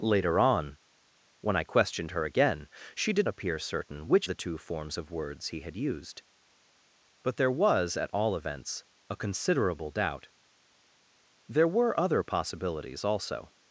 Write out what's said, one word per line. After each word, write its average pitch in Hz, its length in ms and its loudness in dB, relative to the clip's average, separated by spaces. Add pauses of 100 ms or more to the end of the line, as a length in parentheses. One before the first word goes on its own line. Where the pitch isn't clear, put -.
Later 95 360 4
on, 92 400 2 (600)
when 104 140 0
I 82 80 2
questioned 98 460 2
her 82 160 -2
again, 78 420 2 (280)
she - 180 -2
did 180 160 2
appear 87 320 -2
certain 76 480 -6
which 185 200 4
the 92 80 -2
two 85 220 -4
forms 78 400 -8
of 80 140 -10
words 73 380 -6
he 78 140 -8
had 78 120 -10
used; 110 480 -6 (1000)
but 127 120 -2
there 131 140 4
was, 127 460 2
at 78 160 -2
all 104 240 2
events, 73 480 -8 (260)
a - 60 -4
considerable 95 760 0
doubt. 80 380 -4 (1200)
There 151 180 4
were 220 320 2
other 156 240 2
possibilities 82 800 -4
also. 101 460 -2 (200)